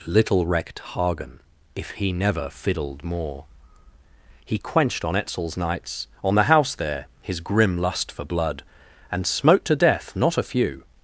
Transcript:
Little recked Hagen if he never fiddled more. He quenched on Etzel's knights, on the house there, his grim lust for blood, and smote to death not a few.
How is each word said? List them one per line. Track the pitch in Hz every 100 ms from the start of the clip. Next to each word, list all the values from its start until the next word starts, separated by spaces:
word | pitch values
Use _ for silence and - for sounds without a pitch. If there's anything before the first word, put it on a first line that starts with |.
| -
Little | 92 - 95
recked | 85 85 - - -
Hagen | - 87 82 67 60 _ _ _
if | - -
he | - 98
never | 87 101 87 69
fiddled | - - 85 71 69
more. | 85 85 78 69 - - - - - - _ - - -
He | - 110
quenched | - 160 139 -
on | 82
Etzel's | 92 - - 82
knights, | 85 85 85 - - - -
on | 95
the | 104
house | 143 156 135
there, | - 78 71 71 _
his | - 85
grim | 82 104 107 87
lust | 87 - -
for | -
blood, | 73 87 80 71 - - - - -
and | 92
smote | 90 - 143 190
to | -
death | 147 170 - -
not | - 139 147
a |
few. | - 127 98 67 - _